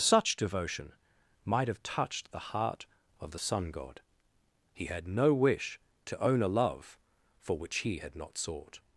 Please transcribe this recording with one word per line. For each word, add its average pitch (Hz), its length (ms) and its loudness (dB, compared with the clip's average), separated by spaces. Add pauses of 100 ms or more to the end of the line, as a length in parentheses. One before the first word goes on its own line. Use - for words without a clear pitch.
Such - 340 6
devotion 87 580 -2 (500)
might 117 240 2
have 104 140 -4
touched - 500 -4
the 95 60 -8
heart - 480 -2 (340)
of 80 120 -10
the 80 60 -10
sun 87 360 -2
god, 67 280 -10 (720)
he 85 140 -6
had 85 220 -6
no 127 260 4
wish 131 460 2 (260)
to - 140 -8
own 123 200 4
a 101 80 4
love 92 500 0 (420)
for 87 180 -2
which 82 200 -6
he 101 200 -2
had 73 160 -10
not - 240 -10
sought. - 420 -8 (160)